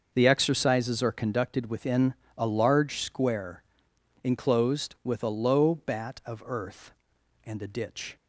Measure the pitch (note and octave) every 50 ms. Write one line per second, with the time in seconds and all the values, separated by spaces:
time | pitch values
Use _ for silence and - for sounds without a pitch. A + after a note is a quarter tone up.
0 | _ _ _ B2+ B2 B2+ C3+ - - - C3+ - - C#3 B2+ B2+ A#2 B2 A#2 G#2
1 | B2+ A2+ - - A#2 G#2+ G2+ A#2+ B2+ - - C3+ A#2 A2 A2+ G#2+ - C3 B2 B2+
2 | C3 C3 B2 _ _ _ _ - A#2 A2+ G#2+ A2 A2 B2+ C#3+ D3 D3+ C#3 - -
3 | - - _ - C3 B2 A2+ G#2 F#2+ F2+ F2+ - _ _ _ _ _ _ _ _
4 | _ _ _ _ - C3 B2+ - - C#3 A#2+ A#2 A#2 B2 C#3 D3+ - - - _
5 | _ B2+ A#2+ - - A2+ G#2+ G#2+ A2+ B2 C3+ D3 D3+ D#3+ E3+ D3+ _ - A#2 A2
6 | A2 A#2+ C3+ - _ - A#2 A2 F2+ A#2+ C3 A2+ F#2+ F#2+ - - - - _ _
7 | _ _ _ _ _ _ _ _ _ A#2 A2 G#2 G#2 G2+ G2+ A#2+ A2 - _ -
8 | - - - _ _